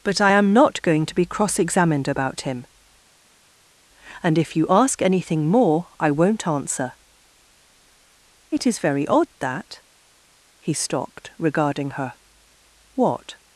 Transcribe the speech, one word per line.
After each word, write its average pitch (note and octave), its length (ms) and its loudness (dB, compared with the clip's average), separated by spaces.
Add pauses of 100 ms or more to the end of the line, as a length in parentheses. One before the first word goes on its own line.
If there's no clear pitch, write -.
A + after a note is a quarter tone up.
But G3 160 -4
I G3+ 120 6
am G3+ 240 4
not B3 300 4
going D#3 240 2
to - 80 -12
be F3+ 120 2
cross - 320 -2
examined E3+ 480 2
about C3+ 360 -4
him; B2+ 260 -8 (1500)
and E3 160 2
if - 180 -2
you D#3+ 120 2
ask A3+ 340 2
anything E3 460 0
more F3 400 2 (100)
I D3+ 140 2
won't F3+ 340 0
answer!" C#3 460 -4 (1600)
"It D4+ 120 -4
is A#3 140 0
very C#3+ 260 -2
odd D#4+ 220 2 (140)
that," C3 400 -8 (800)
He D#3+ 120 -6
stopped, - 640 -8
regarding C#3+ 600 -4
her. B2+ 140 -8 (840)
"What?" G3+ 400 -2 (200)